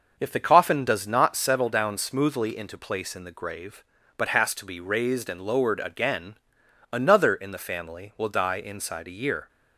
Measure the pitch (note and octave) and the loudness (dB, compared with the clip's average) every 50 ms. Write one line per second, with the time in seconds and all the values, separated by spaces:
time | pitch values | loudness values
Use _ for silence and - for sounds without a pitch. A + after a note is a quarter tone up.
0 | _ _ _ _ D3 - - B2 - - D3+ F3 E3+ - E3+ C#3+ C3 A#2+ A2+ G2+ | _ _ _ _ -6 -4 -2 -4 4 8 8 8 8 8 0 0 2 2 2 0
1 | F#2+ G#2 A2 B2+ D3 - - - - C#3 C3 C3 B2+ A#2 A2+ A2 G#2+ G#2+ G2+ G2+ | 0 0 4 4 4 4 2 -2 0 2 2 2 2 0 2 0 0 0 -2 -4
2 | - - - C3+ C#3+ D3+ C#3 B2+ A2+ A2 - - G#2+ F#2 - F2 - - G#2+ F#2+ | -6 -4 0 0 0 0 0 0 -4 -2 -4 -8 -10 -12 -14 -16 -6 -6 -4 -4
3 | F2+ - - F#2+ F2+ F2+ D#2+ - - E2+ E2 E2 F2 G2+ - - _ _ _ _ | -4 -8 -10 -10 -12 -14 -12 -8 -8 -8 -8 -8 -12 -14 -16 -18 _ _ _ _
4 | _ _ _ - A2+ - A#2+ A#2+ A2 - - - G#2 F#2+ F#2 E2+ F2 F#2+ G#2 A2+ | _ _ _ -6 -4 2 4 2 2 2 -2 -8 -10 -12 -12 -10 -4 -2 -2 0
5 | A#2+ B2 C3 B2 A2 - F2+ F2 F#2 G2+ A#2+ C3+ C3 A2+ G2+ F2+ - F2+ - - | 0 0 -2 -2 -4 -8 -8 -8 -4 -2 0 2 2 2 0 -2 -4 -8 -4 -2
6 | A#2 C3+ B2+ E2+ E2 G2 A2 _ _ _ _ _ _ _ _ _ - _ - B2 | -2 -2 -2 -4 -8 -12 -18 _ _ _ _ _ _ _ _ _ -14 _ -4 0
7 | B2+ E3 G3+ G#3 E3 A#2+ G2 - G2 G2 F#2+ F2+ - - F#2 F2 E2+ D#2+ E2 F2 | 6 6 6 8 6 4 2 0 -4 -10 -10 -10 -8 -6 -6 -6 -8 -10 -12 -14
8 | G2 G#2+ _ - A2 G#2+ - G#2+ F#2 F#2 F#2 G2 - G2+ G2+ G2+ - - F2+ E2 | -14 -16 _ -4 -4 0 0 0 0 0 -2 -4 -6 -10 -10 -8 -8 -8 -8 -10
9 | E2+ F2+ F2+ G2+ B2 C#3+ G2+ D2+ - _ _ _ _ _ _ | -10 -12 -10 -6 -4 -4 -4 -4 -6 _ _ _ _ _ _